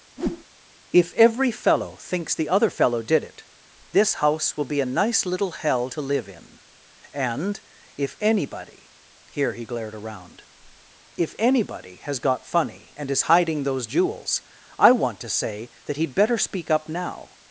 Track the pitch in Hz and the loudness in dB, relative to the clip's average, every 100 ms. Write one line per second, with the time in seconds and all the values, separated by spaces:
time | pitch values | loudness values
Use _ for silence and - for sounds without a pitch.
0 | _ - - - - - - - _ 175 | _ -4 -4 -4 -14 -20 -20 -20 _ 2
1 | 175 202 226 226 262 220 196 143 92 80 | 2 4 4 6 -2 0 2 2 0 -10
2 | - 180 170 - 156 190 202 - 131 120 | -6 -6 -4 -4 0 2 2 2 2 2
3 | 113 156 92 - - - - - - 180 | 2 2 2 -16 -20 -20 -20 -20 0 2
4 | 214 - 151 156 - - 131 143 127 139 | 2 2 2 2 -4 -4 -2 0 0 0
5 | 220 220 180 180 196 - 156 127 123 151 | 0 0 -2 -2 -4 -2 0 0 -2 -4
6 | 139 143 98 87 - - - - _ - | -2 -2 -4 -16 -20 -20 -20 -20 _ -20
7 | - 143 127 120 190 202 _ - - - | -14 -6 -4 -2 -4 -6 _ -20 -18 -6
8 | 139 - 214 220 143 98 90 - - - | -6 0 0 0 -2 -8 -12 -18 -20 -20
9 | - - - 147 135 107 113 120 110 107 | -20 -20 -12 -2 -2 -2 -6 -6 -6 -8
10 | 110 104 80 - - - - - - - | -10 -12 -16 -20 -20 -20 -20 -20 -20 -20
11 | - - 165 - 233 269 143 98 92 92 | -18 -4 -4 0 2 2 0 -6 -12 -10
12 | - 131 139 127 - 175 131 92 - - | -6 -2 0 0 0 0 0 -8 -18 -10
13 | 139 135 - 175 165 151 139 131 110 139 | -4 -2 4 4 4 0 -2 -2 -2 0
14 | 180 92 - - - - - - 208 247 | 0 -2 -6 -8 -8 -20 -20 6 6 6
15 | 127 104 117 - 120 104 117 - - 143 | 2 -4 -8 -4 -4 -6 -10 -12 -6 -2
16 | 160 127 214 233 - 185 156 156 - 165 | 0 2 2 2 -2 -4 0 0 0 -6
17 | 175 82 - - - | -6 -8 -16 -20 -20